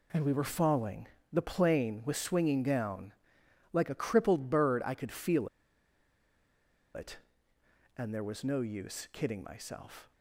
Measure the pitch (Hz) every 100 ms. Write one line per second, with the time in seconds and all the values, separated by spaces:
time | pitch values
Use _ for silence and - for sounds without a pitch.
0 | _ 165 143 139 - - 160 143 110 107
1 | 110 - _ 165 - - 175 156 117 107
2 | 117 143 - 180 160 135 131 135 107 92
3 | 95 _ _ _ _ _ _ 170 165 135
4 | - 226 220 170 131 151 143 123 - 131
5 | 113 - - 160 101 _ _ _ _ _
6 | _ _ _ _ _ _ _ _ _ -
7 | - - _ _ _ _ _ _ _ -
8 | 113 110 104 104 131 139 113 104 95 -
9 | - - 135 101 - - - - - -
10 | - _